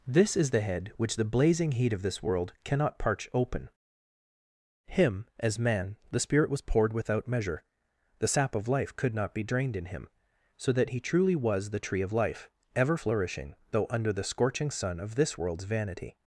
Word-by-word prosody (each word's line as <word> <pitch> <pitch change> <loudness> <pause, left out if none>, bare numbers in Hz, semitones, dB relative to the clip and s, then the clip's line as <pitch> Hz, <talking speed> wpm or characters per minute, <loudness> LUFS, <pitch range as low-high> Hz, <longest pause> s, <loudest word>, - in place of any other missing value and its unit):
This 185 +11 +6
is 165 -7 +3
the 115 -3 +3
head 95 0 -4
which 115 0 0
the 110 - +1
blazing 150 +8 +4
heat 125 -1 +2
of 100 - -4
this 100 -2 -3
world 90 -1 -1
cannot 145 +1 0
parch; 110 -4 -1
open 125 - -1 1.2
Him, 120 - +2
as 115 0 -1
man, 105 -3 0
the 120 - 0
Spirit 145 +3 +4
was 140 -1 -2
poured 110 0 +2
without 110 0 -1
measure, 120 -6 -2 0.6
the 110 - +1
sap 135 -5 +2
of 110 +2 -3
life 135 0 0
could 130 -4 0
not 105 -3 -3
be 110 - -3
drained 125 +1 -1
in 90 -2 -5
Him, - - -11 0.5
so 130 - +1
that 125 0 +2
He 125 -1 -4
truly 180 +5 +3
was 105 -7 0
the 105 -1 -3
Tree 95 -1 -2
of 95 +3 -2
Life, 115 - -1 0.2
ever 130 +7 +3
flourishing 110 - -2 0.2
though - - +1
under 110 -2 0
the 100 0 -4
scorching 125 +8 0
sun 95 -9 -3
of 105 +4 -8
this 150 +3 +2
world's 85 +2 -4
vanity. 105 -3 -4
115 Hz, 195 wpm, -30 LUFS, 100-130 Hz, 1.2 s, This